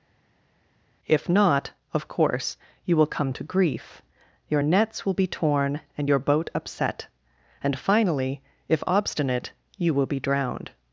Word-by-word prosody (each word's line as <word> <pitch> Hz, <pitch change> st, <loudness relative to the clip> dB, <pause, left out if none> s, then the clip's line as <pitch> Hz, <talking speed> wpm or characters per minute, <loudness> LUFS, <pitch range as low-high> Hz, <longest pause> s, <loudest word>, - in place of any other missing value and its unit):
If 155 Hz, -, +2 dB
not, 175 Hz, -6 st, +4 dB, 0.2 s
of -, -, -2 dB
course, -, -, 0 dB, 0.3 s
you 175 Hz, -, +2 dB
will 155 Hz, -1 st, +6 dB
come 140 Hz, -4 st, -2 dB
to -, -, -8 dB
grief; 185 Hz, -8 st, -1 dB, 0.5 s
your 150 Hz, -1 st, +2 dB
nets 195 Hz, +9 st, +2 dB
will 195 Hz, -1 st, 0 dB
be 190 Hz, -, +2 dB
torn, 145 Hz, -4 st, 0 dB, 0.2 s
and 145 Hz, -1 st, -1 dB
your 140 Hz, -1 st, +5 dB
boat 145 Hz, +5 st, +1 dB
upset; -, -, -4 dB, 0.6 s
and 140 Hz, -1 st, 0 dB
finally, 150 Hz, -, +1 dB, 0.3 s
if 160 Hz, -2 st, +1 dB
obstinate, 150 Hz, -10 st, 0 dB, 0.2 s
you 170 Hz, -4 st, +1 dB
will 140 Hz, -1 st, +2 dB
be 140 Hz, -, -2 dB
drowned. 140 Hz, -1 st, -2 dB
150 Hz, 145 wpm, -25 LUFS, 140-180 Hz, 0.6 s, will